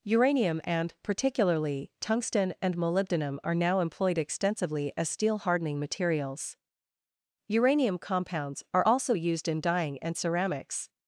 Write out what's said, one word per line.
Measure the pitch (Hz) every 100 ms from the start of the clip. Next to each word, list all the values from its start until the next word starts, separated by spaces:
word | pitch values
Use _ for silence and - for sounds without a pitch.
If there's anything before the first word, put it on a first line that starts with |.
Uranium, | 202 226 262 285 190 160
and, | - 165 170 _
particularly, | - 196 262 254 185 160 151 139 - _
tungsten | - 226 - 214 185 -
and | 185
molybdenum | 175 170 180 196 165 143 139
are | 170
now | 170 175 190
employed | 165 - 190 165
extensively | 147 - 196 214 160 151 143 -
as | 165
steel | - 214 214
hardening | 190 175 160 147
materials. | 147 - 180 156 139 135 - - _ _ _ _ _ _ _ _ -
Uranium | 220 247 294 247 180
compounds | - 185 185 165 143 143 -
are | 180
also | 185 262 -
used | 196 170 165 -
in | 160
dyeing | 170 175 156 139
and | 170 160
ceramics. | 175 175 190 143 - - - _